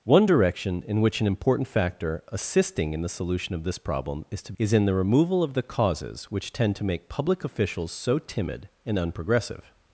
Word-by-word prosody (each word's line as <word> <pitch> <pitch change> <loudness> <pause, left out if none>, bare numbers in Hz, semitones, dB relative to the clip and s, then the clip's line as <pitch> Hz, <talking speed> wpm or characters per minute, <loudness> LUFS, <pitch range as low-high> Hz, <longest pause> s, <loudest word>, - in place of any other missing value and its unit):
One 170 - +8
direction 95 - +3
in 110 0 0
which 110 - +3
an 110 - +2
important 130 +7 +1
factor 90 -2 -2
assisting 190 - 0
in 80 - -4
the 85 - -3
solution 90 +1 -3
of 80 -2 -6
this 90 -1 -3
problem 70 +3 -5
is - - -7
to - - -12
is 110 0 +2
in 105 -2 +6
the 100 - +3
removal 145 - +4
of 145 -5 -2
the 130 - +1
causes - - -2
which 100 0 -6
tend 105 -4 +1
to 105 - -6
make 90 -4 -3
public 180 +6 -1
officials 105 - -3
so - - 0
timid - - -6 0.2
and 105 -4 -1
unprogressive. 90 +7 -2
100 Hz, 200 wpm, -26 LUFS, 90-130 Hz, 0.2 s, One